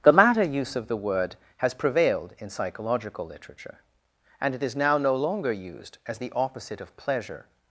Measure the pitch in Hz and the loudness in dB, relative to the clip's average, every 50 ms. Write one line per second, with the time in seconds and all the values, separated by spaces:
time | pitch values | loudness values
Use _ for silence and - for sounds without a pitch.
0 | - 151 147 180 208 240 233 220 202 156 139 139 131 - - 127 110 117 117 107 | 8 10 10 10 6 6 6 2 0 0 0 -4 -4 -2 -4 -6 -4 -4 -6 -4
1 | 98 104 95 92 92 90 - _ _ _ _ _ - 127 - - - 139 127 165 | -2 0 0 0 0 -2 -6 _ _ _ _ _ -2 -2 -2 0 -2 0 2 4
2 | 170 135 101 85 80 90 - - 107 98 - - 107 92 - - 107 110 120 120 | 4 4 2 0 -4 -10 -14 -14 -14 -10 -6 -4 -6 -6 -6 -6 -2 -2 -2 -2
3 | 107 104 - - 87 80 76 73 - - - - - - - - _ _ _ _ | -2 -6 -8 -8 -10 -10 -10 -16 -16 -20 -20 -16 -18 -18 -18 -18 _ _ _ _
4 | _ _ _ _ _ _ _ _ 135 139 127 123 135 123 113 143 143 147 147 147 | _ _ _ _ _ _ _ _ -4 -4 -2 -2 -4 -4 -2 0 2 2 2 4
5 | 139 139 131 131 139 160 202 214 160 127 110 98 92 90 82 - - - - _ | 2 2 2 2 0 -2 -2 -2 -2 -4 -4 -4 -8 -12 -14 -14 -18 -20 -20 _
6 | _ - 113 107 123 - - 120 131 131 - 117 - - 107 98 95 - _ - | _ -10 -8 -6 -8 -6 -2 -2 -2 -2 -4 -12 -12 -12 -12 -12 -12 -16 _ -8
7 | - - 135 123 101 - 82 - - _ _ _ _ _ | -4 -2 -2 -2 -4 -8 -12 -14 -14 _ _ _ _ _